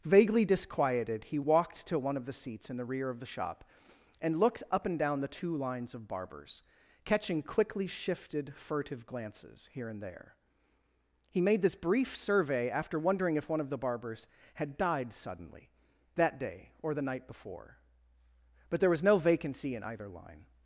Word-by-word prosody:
Vaguely 215 +6 +8
disquieted, 130 - +1
he 150 - -2
walked 165 +3 +3
to 160 - +1
one 140 +1 -1
of 130 - -7
the 140 - -7
seats 115 -5 -10
in 125 - -6
the 125 - -5
rear 130 +1 -3
of 125 -2 -6
the 130 - -11
shop, - - -6 0.5
and 160 0 0
looked 230 +1 +4
up 190 +1 +1
and 180 -5 0
down 145 -2 +1
the 140 - -1
two 170 +2 -5
lines 125 -3 -4
of 115 -4 -12
barbers, 75 -7 -9 0.4
catching 210 -7 +2
quickly 205 +4 0
shifted, 155 -6 -4
furtive 145 -6 -5
glances 110 -4 -11
here 120 -4 -7
and 105 -2 -10
there. 90 -4 -13 0.9
He 180 - +1
made 205 +3 +5
this 195 -3 +4
brief 205 +10 +1
survey 145 -12 +2
after 155 +3 -2
wondering 185 0 +2
if 150 - -2
one 155 -1 +1
of 140 - -6
the 140 - -3
barbers 120 -3 -4 0.3
had 145 -3 -5
died 145 - 0
suddenly, 90 -4 -12 0.5
that - - +3
day, - - -8
or 155 -1 -1
the 150 - -3
night 130 -2 -4
before; - - -15 0.9
but 170 - +1
there 190 - +6
was 170 -1 +3
no 205 0 +8
vacancy 155 -5 +2
in 110 - -9
either 110 -2 -9
line. 85 -4 -18
145 Hz, 180 wpm, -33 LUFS, 120-175 Hz, 0.9 s, Vaguely